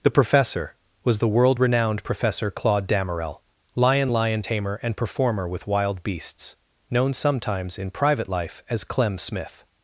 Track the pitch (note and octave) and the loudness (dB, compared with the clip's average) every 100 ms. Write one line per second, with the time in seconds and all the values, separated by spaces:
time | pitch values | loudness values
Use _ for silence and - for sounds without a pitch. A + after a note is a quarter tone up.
0 | - C#3+ B2 C#3+ C3 F#2 D#2 _ _ _ | 4 2 4 4 4 -2 -6 _ _ _
1 | B2+ G#2+ A2+ G#2+ B2+ B2 B2+ A#2+ A2+ G#2 | 0 2 2 4 4 4 2 2 0 -2
2 | - G#2 A2+ - G#2 - A2+ G#2 F#2+ G2+ | -4 -2 0 0 -4 -2 0 0 2 0
3 | F#2+ E2+ D#2+ D2 _ _ _ - B2 C#3 | 0 -4 -6 -8 _ _ _ 0 2 2
4 | C3+ A#2 A2+ A2 - A2 G2+ G2+ A#2+ A2 | 0 0 0 -2 -2 -4 -2 -4 -4 -4
5 | A2+ - B2+ G#2+ F2+ F2+ - G2+ G2+ F#2+ | -4 0 0 0 -4 -4 -2 0 0 -2
6 | G2+ F2 - - - - _ _ _ A#2+ | -4 -4 -6 -4 -6 -8 _ _ _ 0
7 | C3+ C3+ D3 C3+ - F#2+ F#2 - F#2+ - | 2 2 0 0 -2 -4 -4 -4 -6 0
8 | D3 C3+ F#2 F2+ E2+ - - A#2 - - | 0 0 -2 -2 -4 -10 -6 -4 -2 0
9 | A2+ F#2+ - G2+ D#2+ - _ _ | 0 2 -2 -2 -8 -14 _ _